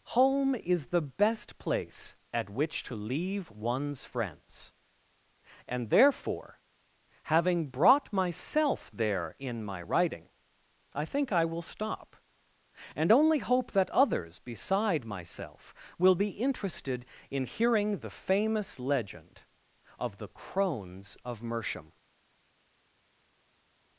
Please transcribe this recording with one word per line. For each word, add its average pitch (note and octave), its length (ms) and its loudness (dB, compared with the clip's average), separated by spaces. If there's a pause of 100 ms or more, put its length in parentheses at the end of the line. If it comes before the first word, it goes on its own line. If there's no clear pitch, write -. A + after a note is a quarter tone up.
Home C4+ 500 4
is F3 320 0
the F3 140 2
best G#3 560 0
place - 580 -2 (180)
at A#2 160 -2
which C3 340 -2
to B2 120 -6
leave E3 560 -4
one's B2+ 520 -2
friends, - 720 -6 (920)
and B2 220 -4
therefore, D#3+ 720 2 (680)
having E3 420 2
brought F3 440 4
myself G3 840 -2
there G2+ 440 -2
in A#2+ 260 -6
my G2 180 -6
writing, G2+ 500 0 (680)
I D3+ 100 -2
think C#4 260 -2
I E3+ 140 2
will E3 160 -4
stop, - 540 -8 (800)
and E3 160 2
only D#4 280 6
hope B3+ 340 0
that F#3+ 160 2
others D#3+ 500 2
beside D#3 680 -2
myself F2 680 -10 (260)
will F#3 160 6
be G3+ 140 0
interested F3 760 -2 (240)
in C3+ 160 -2
hearing G#3+ 540 0
the A2 100 -8
famous G#3+ 680 -2
legend A#2+ 640 -2 (560)
of A2+ 180 -2
the G#2 120 -8
"Crones G2+ 960 -4
of A#2 180 -6
Mersham." A2+ 480 -4 (2000)